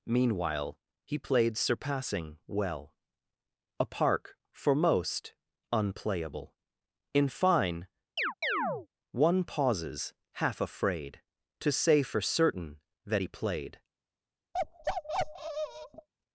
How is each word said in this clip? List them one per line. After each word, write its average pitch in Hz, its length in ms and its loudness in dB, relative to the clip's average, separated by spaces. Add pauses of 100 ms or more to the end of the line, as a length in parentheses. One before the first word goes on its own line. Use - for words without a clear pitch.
Meanwhile 87 720 0 (280)
he 143 140 -4
played 117 380 2
surpassing 113 800 -4 (100)
well 87 460 -4 (840)
A - 60 2
park, - 520 0 (140)
for - 240 2
most, 143 600 2 (360)
unplayable; 95 840 -2 (580)
In 143 160 4
fine, 101 580 2 (1200)
one 175 320 4
pauses, 90 680 -2 (200)
half 135 280 -2
afraid 90 600 -4 (400)
To 147 100 2
say 151 320 4
for 110 180 -2
certain 87 600 -2 (220)
that 101 200 0
he 90 60 -2
played. 85 520 -4 (2500)